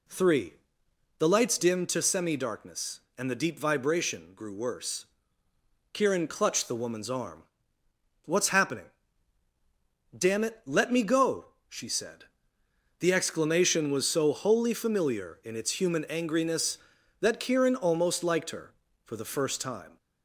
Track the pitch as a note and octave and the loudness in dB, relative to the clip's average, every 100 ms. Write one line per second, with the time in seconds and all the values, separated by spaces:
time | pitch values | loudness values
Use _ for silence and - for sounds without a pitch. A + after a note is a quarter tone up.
0 | _ - F#3 C#3+ G#2 - _ _ _ _ | _ 2 4 4 0 -16 _ _ _ _
1 | _ _ D#3+ G#3 B3 - F3 F3+ F3 E3+ | _ _ 4 4 4 2 2 2 -2 0
2 | D3 F#3+ F3 C#3+ B2 G#2+ F2+ E2 - - | 0 0 -2 -2 -4 -6 -12 -10 -10 -12
3 | _ - C3 A#2+ E3 D#3 D3+ D3 C3 E3+ | _ -8 -6 -2 -4 -2 0 0 0 -2
4 | D#3+ - E2 F#2+ G#2+ G2 A#2+ F2 - - | -2 -6 -14 -14 -12 -6 -6 -6 -8 -10
5 | - _ _ _ _ _ _ _ _ - | -12 _ _ _ _ _ _ _ _ 0
6 | G#3 F#3 D#3+ - G#3 - - A#2+ A#2+ A2 | 2 2 -2 0 0 0 -4 -4 -4 -6
7 | G#2+ B2+ G#2 D#2+ _ _ _ _ _ _ | -6 -6 -6 -12 _ _ _ _ _ _
8 | _ _ - F#3+ - F#3+ F#3+ A2 E2 _ | _ _ -2 0 4 4 2 -4 -12 _
9 | _ _ _ _ _ _ _ _ _ _ | _ _ _ _ _ _ _ _ _ _
10 | _ A2+ F3+ G3+ A3 A3 - D#3+ B3 B3 | _ 0 0 2 -2 -6 -2 0 2 2
11 | G3 C4 A#3+ G2 - _ _ - A2+ - | 4 4 4 0 -10 _ _ -14 -8 -8
12 | F2+ D#2+ - _ _ _ _ _ _ _ | -8 -18 -20 _ _ _ _ _ _ _
13 | E3+ F#3 - - D#3 E3 F3+ E3+ D3+ C#3 | 2 2 0 -2 2 4 4 2 0 0
14 | - E3+ D3+ B2 G3 A3+ A#3 A3 A3+ G#3 | 0 2 2 2 2 2 2 0 0 0
15 | D3+ A2 F2 D#2 A2+ A2+ A2 - F#3 E3 | 0 -2 -6 -14 -10 -6 -4 0 0 0
16 | D3 D#3+ E3 E3 E3 D#3+ - - _ _ | -2 -4 -2 0 0 -2 -2 -6 _ _
17 | _ _ G#3 A#3 - B3+ B3+ B3+ F3+ E3 | _ _ 0 0 0 4 4 2 2 2
18 | F3 E3+ F3 E3 - F#2+ D#2+ _ _ _ | 2 0 0 0 -2 -12 -14 _ _ _
19 | _ A2 G#2+ D3 C3+ - C#3 A2 D#2+ E2 | _ -10 -6 -2 -2 -2 -6 -10 -14 _
20 | _ _ | _ _